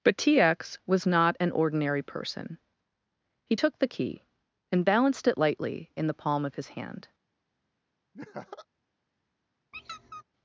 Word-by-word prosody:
But - - +4
T 300 -2 +5
X 160 -7 +2
was 190 +1 +1
not 170 -1 +4
an 175 -1 +1
ordinary 150 -3 0
person. - - -9 0.9
He 230 - 0
took 305 +7 0
the 270 - +2
key - - -7 0.5
and 180 -1 +1
balanced 250 +7 +3
it 245 - +3
lightly 155 +2 -2
in 155 - -2
the 155 -1 -4
palm 145 -1 -2
of 140 - -7
his 145 -2 -10
hand. - - -13
170 Hz, 125 wpm, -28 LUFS, 155-215 Hz, 0.9 s, T